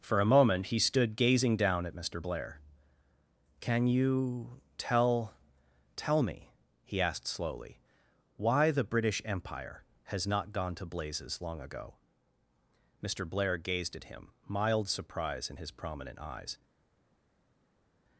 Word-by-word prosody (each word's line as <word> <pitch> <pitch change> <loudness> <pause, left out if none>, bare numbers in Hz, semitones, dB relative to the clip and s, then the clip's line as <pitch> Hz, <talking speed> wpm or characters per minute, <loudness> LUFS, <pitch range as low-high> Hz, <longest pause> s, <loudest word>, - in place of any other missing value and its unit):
For 110 - +1
a 100 - +5
moment 110 -6 +7
he 115 - 0
stood 120 -2 +4
gazing 125 -1 +5
down 95 -4 +2
at 85 - -8
Mister 85 -1 -5
Blair. 85 -3 -6 1.0
"Can 120 +1 +2
you 130 0 +1 0.2
tell 120 -3 +2 0.6
tell 150 0 +2
me," 110 - -4 0.3
he - - -1
asked - - -1
slowly, - - -5 0.6
"why 130 +9 +4
the 140 -4 +2
British 110 -1 +1
Empire 100 -5 -7 0.2
has 100 0 -3
not 100 0 -1
gone 90 -4 -3
to 95 - -9
blazes 80 -1 -5
long 80 -2 -7
ago?" 65 - -11 1.1
Mister - - -3
Blair 95 +1 0
gazed 90 0 -2
at - - -12
him, - - -16 0.2
mild 105 +1 +1
surprise - - -3
in - - -12
his - - -10
prominent 75 -5 -10
eyes. - - -8
105 Hz, 130 wpm, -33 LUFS, 90-120 Hz, 1.1 s, moment